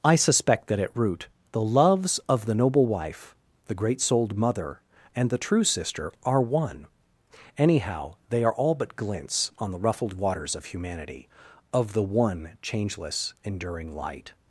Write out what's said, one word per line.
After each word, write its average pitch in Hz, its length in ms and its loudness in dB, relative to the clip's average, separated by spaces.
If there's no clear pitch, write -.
I 160 120 8
suspect - 520 4
that 104 120 0
at 95 160 -2
root 104 320 0
the 113 100 -2
loves 175 640 4
of 113 180 0
the 110 100 0
noble 131 320 4
wife, 87 480 -6
the 107 80 -4
great 110 260 -2
souled 117 340 0
mother, 101 460 -2
and 123 140 0
the - 80 0
true 220 260 2
sister, - 480 -2
are 131 180 4
one. 120 460 -2
Anyhow, 107 600 2
they 117 140 0
are 113 100 4
all 151 200 0
but 131 220 -4
glints 101 640 -4
on 101 120 -4
the 90 60 -6
ruffled 107 380 0
waters 90 400 -2
of - 100 -12
humanity 87 640 -10
of 117 220 0
the 110 80 2
one 95 640 0
changeless - 800 -6
enduring 87 500 -8
Light. 71 400 -10